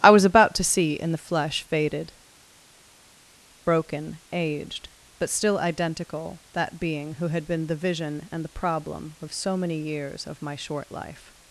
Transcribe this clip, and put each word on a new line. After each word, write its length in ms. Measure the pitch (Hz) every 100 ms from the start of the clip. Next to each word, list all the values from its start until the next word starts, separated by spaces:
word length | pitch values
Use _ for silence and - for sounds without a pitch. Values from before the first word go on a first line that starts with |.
I 60 | 202
was 160 | 208
about 300 | 190 226 214
to 80 | -
see 300 | 180 - 160
in 180 | 147 165
the 60 | 165
flesh 460 | - 165 151 -
faded, 480 | - 160 151 147 160 - - - - - - - - - - - - - - -
broken, 540 | - 165 160 147 156 156 -
aged, 560 | 175 160 147 156 - - - - -
but 100 | 165
still 300 | - 214 202
identical 800 | 170 160 170 160 170 151 165 180 -
that 260 | 175 165 170
being 360 | 170 151 151
who 120 | 147 170
had 180 | 165
been 220 | 156 165 160
the 80 |
vision 520 | 156 185 165 156 147 165
and 140 | 170
the 40 | 151
problem 680 | - 180 160 156 - 156 151
of 120 | 156
so 240 | - 196 185
many 200 | 175 160
years 480 | 156 151 139 -
of 160 | - 151
my 140 | 147
short 340 | 143 - 147 -
life. 440 | 85 - 139 - - -